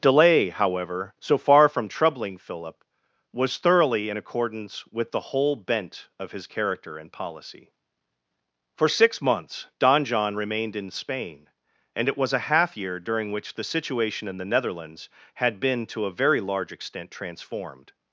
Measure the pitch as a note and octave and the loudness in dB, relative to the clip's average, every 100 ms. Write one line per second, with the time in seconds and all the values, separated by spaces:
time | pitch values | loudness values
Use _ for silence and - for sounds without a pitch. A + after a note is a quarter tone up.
0 | C#3+ C#3 E3+ D#3+ F#2+ - G2+ F#2 F2 F2+ | 6 8 6 6 2 0 0 0 -4 -6
1 | G2 _ - C#3+ - C#3+ D3+ - G#2+ - | -8 _ -2 0 6 8 8 4 -6 0
2 | D#3+ C3+ G#2 F#2 - E2+ E2 - _ _ | 0 2 -8 -8 -10 -8 -10 -12 _ _
3 | _ _ _ A#2 C3 - F3 F3+ D3 A2+ | _ _ _ -2 -2 2 4 4 4 2
4 | G#2+ G#2 - A#2+ A#2 A2 G#2 - - A2+ | -2 -6 -4 -4 -2 -4 -10 -12 -8 -4
5 | A2+ A#2 - C3+ C#3+ C3+ F#2+ A2+ F2+ - | -2 -4 -2 0 0 -2 -2 -2 -2 -14
6 | - - F#2+ G2 - - G#2 F#2 - D#2 | -20 -12 -10 -10 -8 -4 -2 -4 -8 -14
7 | E2 - F#2 D#2+ - C#2+ - _ _ _ | -16 -10 -10 -10 -16 -20 -20 _ _ _
8 | _ _ _ _ _ _ _ - D#3 - | _ _ _ _ _ _ _ 0 0 6
9 | A3+ - C3+ G2+ D#2 - - _ C3 D3 | 4 4 0 0 -2 -16 -16 _ 4 4
10 | B2+ A#2 G#2 G2+ G#2 A2 A2+ G#2 F#2+ - | 2 0 0 -2 -4 -2 -4 -6 -8 -10
11 | - C3 F#2+ D2 D2+ _ _ _ _ - | -8 -6 -8 -12 _ _ _ _ _ -2
12 | A#2+ C3+ B2+ B2+ - D#3 F3 A2 F#2 F2+ | -2 0 0 0 2 2 2 -2 -6 -6
13 | F2 A2+ G#2 G#2 - - G#2+ D#3+ - B2 | -4 -2 -2 -6 -6 -10 -6 -6 -4 -2
14 | A2 - G#2 F#2+ F#2+ B2 B2 E2+ D#2+ D#2+ | -2 -2 -8 -6 0 0 0 -6 -12 -14
15 | - _ - - B2 G#2 C3 B2 A2 A#2 | -20 _ -20 -2 -2 0 -2 0 -4 -4
16 | G2+ F2+ C#3 C#3 G2 G2 F2+ - - - | -4 0 2 2 0 -2 -4 -10 -12 -10
17 | E2+ - F#2 E2+ - A2 F2 C2+ C2+ _ | -12 -10 -10 -10 -10 -8 -8 -12 -20 _
18 | _ | _